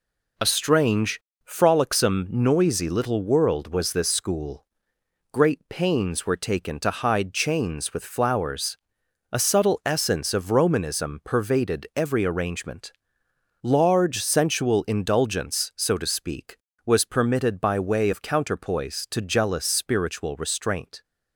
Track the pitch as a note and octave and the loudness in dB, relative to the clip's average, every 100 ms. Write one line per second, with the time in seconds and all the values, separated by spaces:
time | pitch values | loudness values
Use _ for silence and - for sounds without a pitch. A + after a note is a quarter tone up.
0 | _ _ _ _ A2 - - D#3 C3+ G#2+ | _ _ _ _ -2 0 2 4 4 2
1 | G#2+ - _ _ - - E3+ D#3+ C3+ - | 0 -4 _ _ -18 4 4 6 2 2
2 | G#2+ F#2+ F#2 A#2+ B2 D#3 F3+ G2 E2+ F#2 | 2 0 -2 0 2 4 2 0 -2 -2
3 | A#2+ A2+ F#2+ C#3+ C#3+ D2+ D#2 F2+ F2 F2+ | 0 -2 2 2 4 0 -2 -2 0 0
4 | E2 - - E2 D2 C2 _ _ _ _ | 0 -2 -2 -4 -6 -10 _ _ _ _
5 | _ _ _ B2 D3+ - _ - F#3 C#3+ | _ _ _ 2 2 2 _ -4 0 2
6 | F#2+ E2 - F2+ - F#2+ - D2+ - - | 0 -2 -2 -4 -2 -4 -4 -4 -4 -2
7 | B2 G#2+ F#2+ - D3 D#3+ G2 D2+ - - | 0 0 -2 -4 -2 0 -2 -4 -6 -8
8 | - - A#2+ B2 D#2 C#2 - - _ _ | -8 -2 0 0 -2 -4 -8 -8 _ _
9 | _ _ _ B2 - G3+ G3+ F3 - D#3+ | _ _ _ -2 2 4 2 0 -2 -2
10 | - E2+ - G#2 F#2 A#2 F3 C3+ D#2 - | 0 -2 0 -4 2 4 4 2 0 -4
11 | D2+ D2 - B2 G#2 C3+ A2+ D#2 - - | -6 -8 -2 -2 2 0 0 -4 -4 -4
12 | D#3 C3 F#2 E2+ F2 F2 D#2 - - _ | 0 0 0 0 -4 -6 -10 -14 -16 _
13 | _ _ _ _ _ _ A#2+ C#3 E3+ F#3 | _ _ _ _ _ _ 0 4 4 4
14 | F3 B2 - D#3 D3+ - B2 G#2+ - G#2 | 2 -2 0 2 2 0 2 2 2 -2
15 | F#2+ G#2+ B2+ F#2 C#2 - - - - F2+ | 2 2 2 -2 -4 -6 -6 -4 -2 0
16 | E2 - F2 C#2 - - _ _ - A2+ | -2 -6 -6 -8 -10 -20 _ _ 2 2
17 | - B2+ A#2+ B2+ B2 F#2+ G#2 G2+ F#2 G#2+ | 2 0 2 2 0 0 0 0 0 2
18 | G#2+ F#2 - D3 C#3+ F2+ - E2+ C#2 - | 2 0 -2 -4 -2 -6 -4 -4 -4 -10
19 | - A#2 F#2+ A#2 G#2+ E2+ - - - A2+ | -6 -6 0 0 0 -2 -2 -4 0 -2
20 | E2+ - E2 C#2+ D#2+ - A2 F#2+ - - | 0 -4 -8 -6 -6 -4 -4 -4 -6 -20
21 | _ _ _ | _ _ _